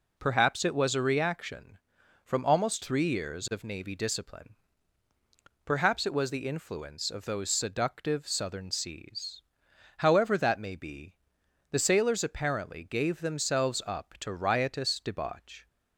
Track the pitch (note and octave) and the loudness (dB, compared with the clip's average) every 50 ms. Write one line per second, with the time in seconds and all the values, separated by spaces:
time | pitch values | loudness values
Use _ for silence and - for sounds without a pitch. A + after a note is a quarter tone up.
0 | _ _ _ _ - C#3 B2 C3 - C3 - - - F3 D#3 C#3 C3+ C3 B2 C3+ | _ _ _ _ -2 2 4 6 6 6 4 2 0 0 2 2 2 2 2 2
1 | B2+ C3 C3+ C#3+ D#3 F3 E3+ - - - - - - - - - _ _ _ _ | 2 2 2 2 2 0 -2 -4 -10 -12 -12 -12 -14 -20 -20 -20 _ _ _ _
2 | _ _ _ _ _ - - B2+ B2+ C#3 D3 E3+ G#3 - - - - - B2+ C#3 | _ _ _ _ _ -2 -2 0 4 4 4 4 4 0 -2 -4 -4 -2 0 0
3 | D#3+ F3 C3 F#2+ D#2 D2 D2+ F2+ - - A2+ G2+ - A2 G#2 F#2 F#2 G2 G2 F#2+ | 2 2 0 -2 -2 -4 -6 -6 -6 -6 -6 -6 -6 -8 -8 -6 -6 -8 -4 -4
4 | A2+ A2 - - G2 - - - - - G#2+ _ _ _ _ _ _ _ _ _ | -2 -2 -2 -4 -6 -10 -16 -16 -16 -18 -20 _ _ _ _ _ _ _ _ _
5 | _ _ _ _ _ _ _ _ _ - _ _ _ - C#3+ C#3+ E3+ F#3+ A#3 - | _ _ _ _ _ _ _ _ _ -20 _ _ _ -2 0 4 4 2 2 2
6 | - G3+ C#3+ C#3+ C#3 B2+ C#3 C3+ A#2 C3 D3 E3 - - G2+ D2+ D2+ C#2+ D2+ D#2 | -2 0 0 0 0 0 -2 -4 -4 -4 -6 -6 -8 -8 -10 -8 -8 -10 -10 -6
7 | - - G#2 G2+ - - G#2+ G2+ G2 - - - A#2+ G#2 G2 B2 A#2 B2 _ - | -6 -6 -6 -6 -6 -4 -4 -4 -2 -2 0 0 -2 -2 0 0 -2 -2 _ -4
8 | - D3+ D3+ C#3+ - - - - G#2 F#2+ F#2+ F#2+ F#2+ F2+ - - - F2+ D#2 - | -2 -2 -2 -2 -2 -4 -4 -4 -4 -4 -6 -8 -6 -4 -4 -4 -4 -6 -8 -12
9 | - - - - - - - - _ _ _ _ _ _ _ _ - - _ - | -14 -12 -10 -10 -10 -10 -12 -14 _ _ _ _ _ _ _ _ -20 -20 _ 4
10 | - D#3 D#3+ F#3+ A3+ G#3+ G#3+ - C#3 A#2+ A2 G2 G#2 G2 F#2+ D#2 - D#2 C#2+ C#2 | 6 8 8 8 6 4 2 2 4 2 2 2 -2 -8 -8 -8 -8 -10 -10 -10
11 | D2 - _ _ _ _ _ _ _ _ _ _ _ _ - C#3+ - - F#3 G3+ | -14 -18 _ _ _ _ _ _ _ _ _ _ _ _ -2 0 4 6 4 4
12 | A3+ A#3+ A#3 - - D3+ - - D3 D3 C#3 A2+ F2 - - D#2+ E2+ - - A#2 | 4 2 0 0 -4 -6 -4 -4 -2 -2 -2 -2 -4 -6 -10 -14 -10 -4 -2 0
13 | C#3+ E3 F3 - E3 D#3+ D#3 D3 - - C#3+ C3+ C3 C3 A#2+ - - - G2 D#2 | 0 0 -2 -2 -4 -4 -2 -2 -2 0 2 2 2 2 0 -2 -4 -4 -6 -6
14 | - _ - - - G#2+ F#2+ F2 F#2 F#2+ A2 B2 B2+ C3+ - C#3+ C3 - - - | -6 _ -16 -10 -8 -8 -4 0 2 4 4 4 2 0 -2 -2 -2 -2 -2 -2
15 | _ A#2+ F#2+ - D2+ A#1 - - _ - - - - _ _ _ _ _ _ | _ -6 -4 -2 -4 -4 -6 -8 _ -20 -20 -20 -20 _ _ _ _ _ _